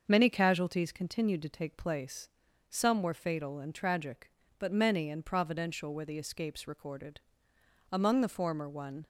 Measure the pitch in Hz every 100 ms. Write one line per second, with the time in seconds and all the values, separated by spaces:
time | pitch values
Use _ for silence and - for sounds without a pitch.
0 | - 208 240 - 190 175 180 180 170 -
1 | 180 - 220 175 151 - 160 - 175 151
2 | 131 - - _ _ _ _ - 233 220
3 | 175 160 180 165 143 143 143 - 190 175
4 | 147 - - _ _ _ 190 202 220 190
5 | 151 151 - 185 160 165 170 - 151 147
6 | 156 151 147 - 156 - - 147 147 139
7 | 147 147 _ _ _ _ _ _ _ 190
8 | 202 254 233 - 175 156 143 147 139 139